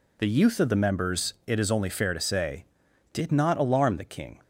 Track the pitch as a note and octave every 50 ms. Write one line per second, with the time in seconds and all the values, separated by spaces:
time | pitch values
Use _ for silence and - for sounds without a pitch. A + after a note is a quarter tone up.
0 | _ _ _ _ A2 G#2 G#2+ C#3+ G3+ A#3+ A#3 - E3+ B2 G#2+ G2+ G2+ G2+ G2 F2+
1 | F#2 F#2 F2+ F2 - - - _ _ - A#2 G#2+ G#2+ F#2+ A2+ A2 G2 F#2 - -
2 | A2 F#2 F2 D#2+ - - G2+ F#2 F2 D2+ C#2 E2 - _ _ _ _ _ _ _
3 | _ _ _ - E3 - D#3 C#3+ D3 E3 E3+ - C#3+ B2 B2+ C3+ C#3+ B2+ F#2+ E2
4 | - _ - - D2+ A#1+ A1 - _